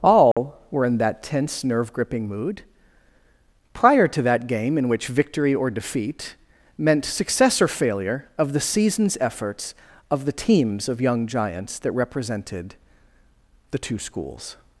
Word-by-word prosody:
All 145 Hz, -, +6 dB
were 135 Hz, -4 st, +1 dB
in 120 Hz, -1 st, +2 dB
that 110 Hz, -1 st, 0 dB
tense, 145 Hz, +2 st, -3 dB
nerve 120 Hz, -2 st, -1 dB
gripping 120 Hz, -3 st, -4 dB
mood 110 Hz, -, -6 dB, 1.1 s
prior 240 Hz, -5 st, +7 dB
to 155 Hz, -, -2 dB
that 120 Hz, -1 st, +1 dB
game 125 Hz, +5 st, -1 dB
in 130 Hz, -4 st, +1 dB
which 115 Hz, -2 st, -1 dB
victory 145 Hz, +2 st, +1 dB
or 130 Hz, -1 st, 0 dB
defeat 110 Hz, -, -6 dB, 0.4 s
meant 150 Hz, -2 st, +3 dB
success 250 Hz, +3 st, +3 dB
or 185 Hz, -, +7 dB
failure 100 Hz, +2 st, -2 dB
of 150 Hz, -3 st, 0 dB
the 150 Hz, -, +1 dB
season's 210 Hz, +4 st, +2 dB
efforts 105 Hz, -2 st, -4 dB, 0.4 s
of 145 Hz, -2 st, -1 dB
the 145 Hz, -, 0 dB
teams 130 Hz, -, +1 dB
of 125 Hz, -2 st, -3 dB
young 120 Hz, -3 st, +1 dB
giants 105 Hz, -4 st, -4 dB
that -, -, -3 dB
represented 110 Hz, -7 st, -5 dB, 0.9 s
the -, -, -4 dB
two -, -, -6 dB
schools. -, -, -10 dB
130 Hz, 145 wpm, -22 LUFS, 115-150 Hz, 1.1 s, prior